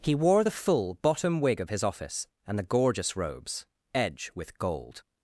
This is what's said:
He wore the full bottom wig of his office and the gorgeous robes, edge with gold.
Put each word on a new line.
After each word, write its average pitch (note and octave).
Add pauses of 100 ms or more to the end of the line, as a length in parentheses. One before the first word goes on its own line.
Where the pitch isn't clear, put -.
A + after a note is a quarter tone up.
He D3+
wore F3+
the G#3+
full G2+
bottom D#3+
wig B2+
of F#2
his G#2
office - (180)
and G#2
the G2+
gorgeous B2
robes, D2 (280)
edge G2+
with -
gold. C#2 (200)